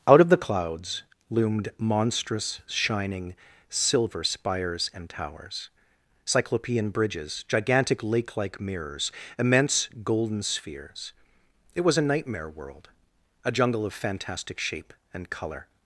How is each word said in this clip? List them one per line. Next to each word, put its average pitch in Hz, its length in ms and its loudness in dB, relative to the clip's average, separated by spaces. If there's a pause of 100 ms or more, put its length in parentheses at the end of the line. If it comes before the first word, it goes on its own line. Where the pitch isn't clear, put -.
Out 139 120 12
of 170 100 8
the 175 80 8
clouds 87 640 -4 (260)
loomed 110 480 0
monstrous, 110 880 -2
shining, 98 720 -4 (340)
silver 113 540 0
spires 92 720 -2
and 87 120 -12
towers, - 640 -10 (560)
Cyclopean 120 640 0
bridges, 92 580 -4
gigantic 127 540 2
lake 113 340 -2
like 101 240 -4
mirrors, 85 520 -6 (260)
immense 127 520 4 (140)
golden 110 380 0
spheres. - 720 -8 (600)
It 175 60 0
was 170 160 4
a 160 40 4
nightmare 135 480 -2
world, 69 400 -14 (560)
a 127 60 2
jungle 120 340 2
of 98 80 -4
fantastic - 680 -6
shape - 340 -6 (200)
and 90 160 -10
color. 76 380 -8 (180)